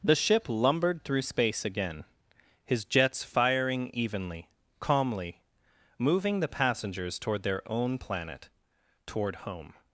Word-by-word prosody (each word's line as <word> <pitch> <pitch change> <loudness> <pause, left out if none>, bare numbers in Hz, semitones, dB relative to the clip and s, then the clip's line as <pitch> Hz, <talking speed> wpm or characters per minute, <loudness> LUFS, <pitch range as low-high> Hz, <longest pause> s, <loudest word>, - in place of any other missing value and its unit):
The 155 -5 +7
ship 215 +9 +4
lumbered 150 +9 +2
through 135 -1 0
space 115 -4 0
again, 95 -7 -4 0.6
his 115 -4 -1
jets 130 +2 +4
firing 130 0 +2
evenly, 95 -8 -4 0.3
calmly, 120 - 0 0.5
moving 190 +10 +2
the 160 - +1
passengers 105 -10 -1
toward 110 -5 -3
their 95 -1 -1
own 125 +3 -1
planet, 85 -9 -7 0.6
toward 105 -3 -3
home. - - -11
120 Hz, 120 wpm, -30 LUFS, 100-135 Hz, 0.6 s, The